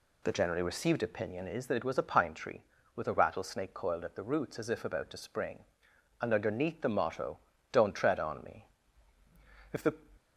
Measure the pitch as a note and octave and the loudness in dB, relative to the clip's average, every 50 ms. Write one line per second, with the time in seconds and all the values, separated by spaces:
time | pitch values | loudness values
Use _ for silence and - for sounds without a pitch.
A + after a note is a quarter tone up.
0 | _ _ _ _ _ - - - F#2 F2 E2+ E2+ F2+ F2 - - - E3 E3 - | _ _ _ _ _ -2 2 2 2 2 2 0 0 0 -2 0 2 2 2 2
1 | G#2+ - - - F#2+ F2 F2+ F2+ F#2+ F2+ E2+ A#2+ C3 - C3+ A#2 B2 C3 C3+ - | 0 -4 -4 -6 -6 -6 -6 -8 -6 -4 -6 -6 -2 -2 -2 0 0 0 0 0
2 | E3 - - A2 F2 D#2+ D#2 - - - G1+ - _ _ _ _ _ _ _ A#2+ | -2 4 4 4 4 4 -4 -10 -10 -10 -10 -12 _ _ _ _ _ _ _ -6
3 | A2+ A2+ G2+ G2 F2 D#2+ - - F#2 - - G2 F#2+ F#2 - - - F2+ E2+ E2 | -4 0 4 4 4 4 4 -2 -6 -4 -4 -6 -6 -6 -8 -4 -2 -2 -2 -2
4 | E2+ E2 - - G2 A2+ C#3+ D#3+ B2+ - - - G#2+ A#2 A2 - - G#2+ F#2 D2 | -4 -8 -8 -8 -6 -4 -2 -2 -2 -4 -6 -8 -2 -2 -2 -2 -2 -4 -4 -4
5 | - - - - - - _ G#2+ G2 E2 - - - _ _ _ _ _ _ _ | -4 -6 -12 -14 -14 -6 _ -4 -4 -4 -6 -12 -20 _ _ _ _ _ _ _
6 | _ _ _ _ - A#2+ A2+ G#2 G2+ A2 G#2 A#2 D3 E3+ D#3+ - - B2+ G#2 G2+ | _ _ _ _ 0 2 2 2 2 2 2 2 0 0 0 -2 -2 0 2 2
7 | F2 E2 - - A#1+ C2 - - _ _ _ _ _ _ - B2 A2 G2+ F2 - | 0 0 -2 -4 -6 -6 -6 -10 _ _ _ _ _ _ 6 6 6 6 4 2
8 | - G#2+ F2+ E2 E2 D#2 D2 B1+ - - - - - - _ _ _ _ _ - | 4 4 4 4 0 -4 -4 -6 -12 -14 -16 -18 -20 -20 _ _ _ _ _ -20
9 | - _ _ _ _ _ - - - - - - - - - - - D#3 D3+ - | -20 _ _ _ _ _ -20 -20 -20 -20 -20 -20 -14 -8 -8 0 0 0 0 0
10 | - - - - _ _ _ | -20 -20 -20 -20 _ _ _